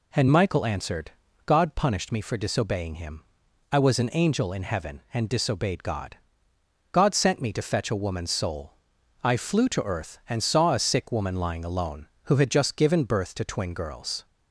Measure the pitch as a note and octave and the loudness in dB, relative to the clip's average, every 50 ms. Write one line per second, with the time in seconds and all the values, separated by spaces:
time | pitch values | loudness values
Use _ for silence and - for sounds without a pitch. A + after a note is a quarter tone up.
0 | _ _ - D3+ C3+ B2+ C#3+ E3 G3 G3 - C#3+ F2+ A2+ G#2 F#2+ - - F#2+ D#2+ | _ _ 2 4 6 6 6 6 6 4 2 0 0 0 -2 -2 -2 -4 -6 -6
1 | D#2+ - _ _ _ _ _ _ _ - D3+ D#3 F3 D#3+ _ - - C#3+ G#2 F2+ | -6 -10 _ _ _ _ _ _ _ 4 4 4 4 2 _ 0 0 0 0 -2
2 | - - A#2 A2 - - B2+ G2+ G#2 G2+ - C3 A2+ F#2 G2+ F2+ E2+ D#2+ D#2 D#2+ | -2 -4 -4 -4 -4 -4 -4 -4 -4 -2 0 -2 0 0 -2 -4 -4 -6 -8 -10
3 | E2 D2+ D2 D2 _ _ _ _ _ _ _ _ _ _ - D3 C3+ C#3 A#2 - | -10 -10 -12 -14 _ _ _ _ _ _ _ _ _ _ 2 4 4 4 4 2
4 | C3 A2+ - E3 E3+ E3 C3+ - A2+ F2+ F#2 G2 F#2 - A#2 G2 D2+ D2 C#2+ C#2 | 0 0 2 2 2 2 2 0 -2 -2 -4 -6 -4 -4 -4 -4 -4 -8 -12 -14
5 | _ _ - A#2+ A2+ G2+ - - - - A2 F2 A2 G2+ F2+ - - F2+ D#2 D2 | _ _ -4 -4 -2 0 -2 -2 -2 -2 -2 -2 -2 -4 -4 -4 -6 -6 -6 -6
6 | C2+ - - _ _ _ _ _ _ _ _ _ _ _ _ _ _ _ - F3 | -8 -12 -18 _ _ _ _ _ _ _ _ _ _ _ _ _ _ _ 4 4
7 | G3 G#3 - - - F#3 F#3 - C#3 A2 F#2 - - - - G#2+ - - A#2 G2+ | 4 4 4 2 2 2 2 0 -4 -4 -4 -4 -4 -2 -2 -2 0 -2 -4 -2
8 | G2+ G2+ F#2 F2+ F2 - - - - F2 D#2 C#2+ C#2+ - _ _ _ _ _ _ | -2 -2 -4 -4 -4 -4 -4 -2 -2 -4 -4 -6 -10 -14 _ _ _ _ _ _
9 | _ _ _ _ - B2 B2 A#2+ - - - G#3 B3 B3+ - - - G#2 F2+ D#2+ | _ _ _ _ 0 0 0 0 -2 0 2 2 2 2 0 -2 -2 -2 -4 -4
10 | D#2 - - _ _ - A#2+ A2+ - - - D#3 E3 E3+ C#3 A2 - - - C3 | -6 -10 -16 _ _ -6 -4 -2 -2 2 2 4 4 4 2 2 0 0 0 -2
11 | - - B2 A2+ G2 F#2+ F#2 F#2 F2+ E2+ E2 E2 E2+ E2+ F2 F2+ F2 D#2+ D2 D2 | -2 -2 -2 -2 -2 0 -2 -2 -2 -2 -4 -4 -6 -4 -2 -2 -4 -4 -6 -12
12 | D2+ _ _ _ _ - D3 B2+ D3 A2+ - D3 C3+ - - - D3+ D3 E3+ E3+ | -16 _ _ _ _ 0 2 2 2 2 2 0 0 0 0 2 2 4 4 2
13 | C#3+ - A2+ G2 F2+ - - - A2 - - - F#2+ F2+ F2 - E2+ D2+ - - | 2 0 0 -2 -2 -4 -6 -6 -6 -4 -4 -4 -4 -4 -4 -6 -8 -8 -10 -10
14 | - - - - - _ _ _ _ _ | -8 -8 -8 -10 -10 _ _ _ _ _